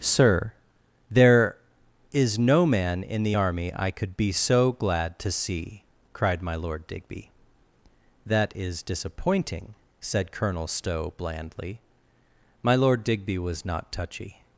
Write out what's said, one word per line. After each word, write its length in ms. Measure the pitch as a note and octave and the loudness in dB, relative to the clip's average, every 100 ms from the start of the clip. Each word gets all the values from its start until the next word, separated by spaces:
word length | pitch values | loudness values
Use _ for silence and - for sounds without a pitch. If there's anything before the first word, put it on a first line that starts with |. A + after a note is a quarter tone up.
"Sir, 500 | - - B2+ F#2 A2 _ _ _ _ _ _ | 0 4 6 4 -2 _ _ _ _ _ _
there 460 | A2+ B2 A#2+ G#2+ - _ _ _ _ _ | 6 8 8 4 -2 _ _ _ _ _
Is 280 | C#3+ B2 G#2+ | 0 0 2
no 260 | A#2+ D3+ | 4 4
man 380 | E3+ G#2+ F2+ F2+ | 4 2 0 -2
in 180 | - A2 | -4 -2
the 160 | G#2+ | 0
army 380 | G#2 F#2+ E2+ F2 | 2 0 0 -4
I 160 | - F#2+ | -4 -6
could 240 | - G2+ | -4 -8
be 160 | F#2 G#2 | -2 -2
so 400 | F2+ - B2 B2+ | 0 2 4 4
glad 480 | B2 G#2 E2+ E2 E2+ | 0 0 0 -2 -4
to 140 | G2+ | -6
see," 500 | - - F2 E2 G#2 _ _ _ | -4 -4 -6 -8 -14 _ _ _
cried 280 | - G2 F2 | -4 -2 -2
my 140 | F2 | -4
Lord 320 | E2 E2 D#2 E2 | -6 -6 -8 -10
Digby. 460 | F2+ - - - _ _ _ _ _ _ _ _ _ | -14 -12 -16 -16 _ _ _ _ _ _ _ _ _
"That 300 | G2+ G#2+ G#2 | 0 0 0
is 260 | - F2+ E2+ | -2 -6 -6
disappointing," 920 | - F#2 E2 - F3 G3 - E2 - - _ _ | -6 -6 -6 -4 0 0 -2 -8 -12 -20 _ _
said 320 | - G#2 F2+ | -4 -2 -2
Colonel 380 | - G#2 F2 D#2+ | -4 -2 -2 -4
Stow 460 | - - E2 E2 - | -6 -4 -4 -4 -6
blandly. 640 | E2 D#2+ D#2+ - F2 A2 _ _ _ _ _ _ _ _ | -8 -6 -10 -10 -12 -12 _ _ _ _ _ _ _ _
My 140 | A#2+ B2+ | 0 4
Lord 260 | C3 B2 | 4 2
Digby 360 | G#2+ A2+ G2 F#2 | 0 -2 -2 -4
was 260 | F2 E2 | -4 -6
not 260 | F#2 E2 - | -4 -6 -6
touchy. 480 | - E2+ - F#2+ - _ | -10 -8 -10 -14 -16 _